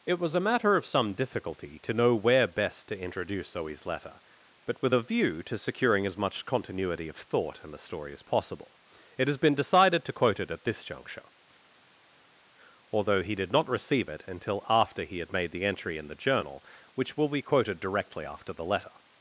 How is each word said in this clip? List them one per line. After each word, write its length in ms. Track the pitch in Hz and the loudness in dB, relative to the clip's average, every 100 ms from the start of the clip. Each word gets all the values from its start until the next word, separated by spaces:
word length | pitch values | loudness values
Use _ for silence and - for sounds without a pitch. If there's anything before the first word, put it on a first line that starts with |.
It 160 | - 180 | -2 -2
was 140 | 170 | 0
a 60 | 175 | 0
matter 360 | 202 240 208 | 2 2 4
of 100 | 190 | 2
some 280 | - 143 107 | 2 2 2
difficulty 640 | 95 131 - 87 76 73 78 | 0 -2 -2 -6 -10 -14 -10
to 140 | - | -2
know 220 | 113 120 | 4 4
where 320 | 117 107 131 107 | 6 6 6 4
best 400 | 107 98 - - | 2 -2 -2 -10
to 100 | 98 | -6
introduce 520 | 90 92 90 101 87 | -6 -6 -4 -4 -4
Zoe's 360 | 87 78 73 | -6 -6 -8
letter, 340 | 90 80 - - _ - - _ | -6 -6 -8 -18 _ -20 -20 _
but 160 | - 120 | -8 -2
with 140 | 131 | 2
a 80 | 123 | 2
view 420 | 113 233 160 80 | 2 0 0 0
to 140 | - 107 | -6 -6
securing 480 | - - 127 101 98 | -6 0 2 4 0
as 100 | 92 | -2
much 300 | 98 - - | -4 -4 -4
continuity 640 | 123 - 95 92 82 80 | -4 -4 -4 -4 -4 -8
of 80 | - | -12
thought 440 | - 139 78 - 78 | -4 -2 -2 -8 -16
in 60 | |
the 60 | 76 | -14
story 360 | - 82 73 | -12 -10 -10
as 80 | 71 | -14
possible 540 | - 113 - 87 - _ _ - - - | 0 0 0 -14 -16 _ _ -20 -18 -2
it 100 | 131 | -2
has 100 | 143 | 2
been 160 | 156 | 2
decided 500 | 143 139 185 190 170 | 2 4 6 6 4
to 80 | - | -4
quote 300 | - 120 98 | 2 2 4
it 100 | 85 | -4
at 140 | 82 | -2
this 200 | - 85 | -2 -4
juncture, 400 | - 67 64 - - _ _ - _ _ _ _ _ _ _ _ _ _ - - _ | -8 -12 -12 -16 -16 _ _ -20 _ _ _ _ _ _ _ _ _ _ -20 -20 _
although 300 | 107 101 98 | 0 4 2
he 140 | 90 | 2
did 160 | 101 92 | -2 2
not 180 | 131 147 | 2 2
receive 400 | 117 - 139 87 | -4 0 0 0
it 140 | 76 - | -8 -10
until 380 | 90 - 101 - | -8 -4 -4 4
after 360 | 113 104 - | 4 4 0
he 160 | 82 90 | -6 -6
had 120 | 82 | -4
made 200 | 92 87 | -2 -2
the 120 | 87 | -2
entry 360 | 98 92 95 78 | -2 -2 -6 -8
in 80 | 73 | -8
the 80 | |
journal 500 | 76 135 127 73 69 - - - | -4 0 0 -2 -12 -18 -20 -12
which 200 | - 127 | -6 -4
will 140 | - 151 | 0 0
be 140 | 143 | 0
quoted 360 | - 139 107 87 | 2 2 2 -2
directly 460 | 95 98 90 - | 0 -2 -2 -8
after 260 | 73 76 - | -8 -10 -12
the 140 | 90 | -8
letter. 260 | 85 98 85 - _ _ | 0 -2 -2 -20 _ _